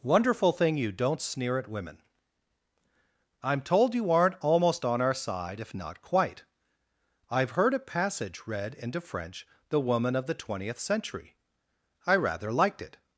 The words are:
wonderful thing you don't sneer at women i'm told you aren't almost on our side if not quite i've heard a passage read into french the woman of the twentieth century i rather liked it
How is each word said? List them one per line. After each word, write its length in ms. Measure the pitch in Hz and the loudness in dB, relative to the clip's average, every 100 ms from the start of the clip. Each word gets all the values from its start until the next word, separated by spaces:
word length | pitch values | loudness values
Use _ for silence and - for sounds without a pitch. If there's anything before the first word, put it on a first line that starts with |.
wonderful 480 | 123 185 240 226 185 | 4 4 4 2 2
thing 260 | - 165 151 | 4 0 2
you 140 | 113 | -2
don't 300 | 95 123 160 | 0 -2 -2
sneer 380 | - - 123 131 | -6 -4 -2 -2
at 80 | 123 | -4
women 340 | 107 85 76 _ _ _ _ _ _ _ _ _ _ _ _ _ _ | -10 -10 -14 _ _ _ _ _ _ _ _ _ _ _ _ _ _
i'm 180 | 131 139 | -2 -2
told 320 | 135 180 247 | 2 4 4
you 160 | 240 202 | 2 2
aren't 340 | 165 180 180 | 4 4 2
almost 400 | 147 170 175 160 | 2 4 4 2
on 160 | 127 120 | -2 2
our 140 | 127 | 0
side 460 | 131 - 92 90 104 | 0 -4 -6 -6 -8
if 160 | 113 | -10
not 260 | 98 80 87 | -8 -8 -12
quite 420 | - 185 151 - _ _ _ _ _ _ _ _ _ | 0 0 0 -4 _ _ _ _ _ _ _ _ _
i've 220 | 127 127 | 0 0
heard 240 | 120 226 | 2 2
a 40 | 262 | 2
passage 680 | - 175 196 - 101 - - | -4 -2 -2 -4 -8 -8 -8
read 260 | 104 104 | -6 -6
into 280 | - 117 160 | -8 -8 -8
french 440 | - 90 85 - - _ _ | -6 -8 -8 -14 -18 _ _
the 140 | 151 | 0
woman 340 | 127 120 120 | 2 2 2
of 100 | 131 | 0
the 80 | 131 | -2
twentieth 460 | - - 98 101 120 | -8 -6 -6 -6 -8
century 560 | - 214 - - - _ _ _ _ _ _ _ | -2 -2 -4 -12 -14 _ _ _ _ _ _ _
i 100 | - | 0
rather 340 | 190 113 80 104 | 2 2 -2 -2
liked 280 | 123 202 - | 2 0 0
it 160 | - - _ | -16 -18 _